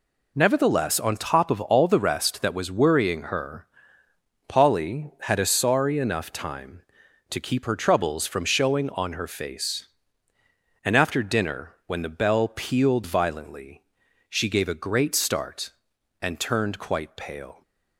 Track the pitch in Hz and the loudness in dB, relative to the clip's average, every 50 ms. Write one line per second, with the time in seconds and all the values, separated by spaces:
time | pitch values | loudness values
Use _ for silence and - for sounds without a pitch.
0 | _ _ _ _ _ _ _ 135 156 202 285 294 294 220 127 85 78 76 - - | _ _ _ _ _ _ _ 4 4 4 6 4 4 4 4 2 2 0 -2 0
1 | - 113 107 - - - - 160 170 - 117 101 98 - 110 127 156 180 214 147 | 0 0 -2 -2 0 2 2 2 4 2 -2 -4 2 4 4 4 6 6 4 2
2 | 98 85 73 73 - - - - - 95 85 92 92 90 92 101 135 160 165 143 | 4 2 0 0 -2 -4 -2 -2 -2 -2 -2 -2 -6 -4 2 4 4 4 6 4
3 | 107 90 85 80 76 - 95 85 69 69 76 92 _ _ _ - _ _ _ _ | 2 2 0 -2 -6 -6 -6 -6 -6 -8 -12 -16 _ _ _ -20 _ _ _ _
4 | _ _ _ _ _ _ _ _ _ - - 131 143 147 117 87 78 82 117 147 | _ _ _ _ _ _ _ _ _ 2 6 6 6 6 6 2 0 -2 -6 -8
5 | 151 147 _ _ - - 110 95 95 - - - - 123 127 135 135 143 147 147 | -8 -12 _ _ -2 0 0 2 2 0 2 2 2 2 2 2 2 0 0 0
6 | 135 110 87 80 82 - - - - 82 71 67 67 64 78 87 _ _ _ _ | -2 -2 -2 -4 -6 -8 -12 -10 -8 -8 -8 -10 -12 -16 -20 -20 _ _ _ _
7 | - _ _ _ _ _ - 92 - - 127 127 - 117 110 - - - 175 117 | -20 _ _ _ _ _ -8 -8 -4 -4 -4 -4 -2 -4 -4 0 4 4 4 4
8 | 92 78 73 80 - - - 95 85 - - - 139 135 139 143 143 135 - - | 4 0 -2 -4 -6 -4 -4 -4 -2 0 0 2 2 2 2 0 -2 -4 -4 -4
9 | 92 90 82 87 87 - - - 78 69 - - - - - - - _ _ _ | -4 -4 -4 -8 -8 -10 -8 -10 -10 -10 -8 -8 -6 -6 -6 -8 -12 _ _ _
10 | _ _ _ _ _ _ _ _ _ _ _ _ _ _ _ _ _ 98 104 131 | _ _ _ _ _ _ _ _ _ _ _ _ _ _ _ _ _ 2 4 4
11 | 151 - - 143 110 95 120 113 98 82 69 65 78 - _ _ _ - 90 87 | 4 4 0 -4 -2 0 0 0 0 0 -4 -8 -12 -16 _ _ _ -6 -6 -4
12 | 82 80 80 - 107 104 107 113 113 113 - - - - 127 127 135 139 127 123 | -4 -6 -4 -2 0 2 2 2 2 0 -4 -10 -6 -2 0 2 2 2 2 0
13 | 104 90 92 92 87 85 76 78 73 73 73 71 67 67 71 - _ _ _ _ | -2 -2 0 0 0 0 -2 -6 -14 -14 -16 -16 -16 -18 -20 -20 _ _ _ _
14 | _ _ _ _ _ _ - - - 107 101 101 95 87 85 78 - 95 101 120 | _ _ _ _ _ _ -4 -4 -2 0 2 0 0 0 -4 -6 -4 -2 0 0
15 | 143 151 - - - - - 76 64 - - - - - _ _ _ _ _ _ | 0 0 0 -2 0 0 -2 -2 -2 -6 -10 -12 -12 -12 _ _ _ _ _ _
16 | _ _ _ _ - 90 87 - - - 120 113 107 104 101 - - - 95 82 | _ _ _ _ -6 -6 -4 -6 -4 -2 0 0 0 -2 -4 -8 -4 -4 -4 -4
17 | 80 - _ - - - 73 71 69 65 - _ _ _ _ _ _ _ _ | -4 -8 _ -16 -14 -12 -12 -12 -12 -14 -16 _ _ _ _ _ _ _ _